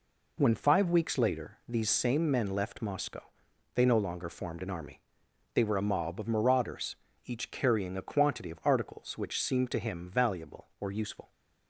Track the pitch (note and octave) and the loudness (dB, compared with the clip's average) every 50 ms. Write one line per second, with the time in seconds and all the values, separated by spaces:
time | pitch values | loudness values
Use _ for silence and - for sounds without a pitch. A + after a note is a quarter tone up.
0 | _ _ _ _ _ _ _ - D3 A#2+ A2 - - C#3+ D#3 F#3+ G3+ E3+ F3 E3+ | _ _ _ _ _ _ _ 2 4 4 4 4 4 4 4 6 4 4 2 2
1 | E3 - - C3+ A#2+ G2+ E2 D#2 D2+ - - _ _ - A#2+ A2+ A2 G#2 - - | 2 2 0 2 2 2 2 -2 -6 -10 -14 _ _ -2 -2 0 0 0 0 0
2 | - A#2+ B2+ D#3 E3+ D#3 C3+ B2 A2 G2 G2 G2+ G2+ - - - A2+ G#2 F#2+ F2+ | 2 2 2 2 2 2 2 2 0 0 0 -2 -2 -2 -4 -6 -4 -4 -4 -4
3 | - - - - - - _ _ _ _ _ _ _ _ _ B2 B2 B2+ A#2+ A2 | -8 -8 -10 -12 -14 -14 _ _ _ _ _ _ _ _ _ 2 4 6 6 4
4 | G2+ F2+ F2 F2 F2+ E2+ - - - E2+ E2 E2 F2+ F2+ F#2 E2 D2+ C2+ - _ | 2 0 -4 -4 -6 -8 -6 -6 -6 -6 -6 -6 -6 -6 -6 -6 -6 -10 -14 _
5 | _ _ _ _ _ _ _ _ _ _ _ B2 A#2 G#2 G#2 G2 G2+ G#2 G2+ F2+ | _ _ _ _ _ _ _ _ _ _ _ 0 2 4 2 2 2 2 0 0
6 | E2 E2 F2 G#2 G2+ A2 A2+ G#2+ A2 B2 C3 C3 A#2 - D2+ - - - - _ | 0 -2 -4 -4 -2 0 0 2 4 4 4 4 2 -2 -6 -8 -8 -10 -10 _
7 | _ _ _ _ _ - B2 A2+ - - - - - C3 A2+ G#2+ F#2+ F2+ F#2 F#2+ | _ _ _ _ _ -10 -8 -8 -8 -10 -6 0 2 2 2 2 0 -2 -4 -6
8 | - - - C#3+ C#3+ D3 - - - E2+ E2+ - - D3 C3+ A#2 A#2 - - - | -8 -2 2 2 2 2 0 -4 -8 -8 -10 -2 0 2 2 2 0 -4 -10 -14
9 | _ - - - G#2 - - - - - B2+ B2+ B2+ B2 - A2+ F#2+ A2+ F2+ E2+ | _ -12 -6 -6 -6 -4 -4 -6 -2 0 2 0 2 0 -2 -2 -2 -2 -4 -4
10 | F2 F2+ F#2 B2+ B2+ A2+ F#2+ E2+ D#2+ - - - - _ _ _ G#2 G2 G2 G#2+ | -8 -2 0 2 2 2 0 -4 -6 -10 -12 -16 -16 _ _ _ -6 -4 -2 -2
11 | G#2+ - - - - _ _ _ _ _ _ _ _ | -4 -4 -6 -14 -18 _ _ _ _ _ _ _ _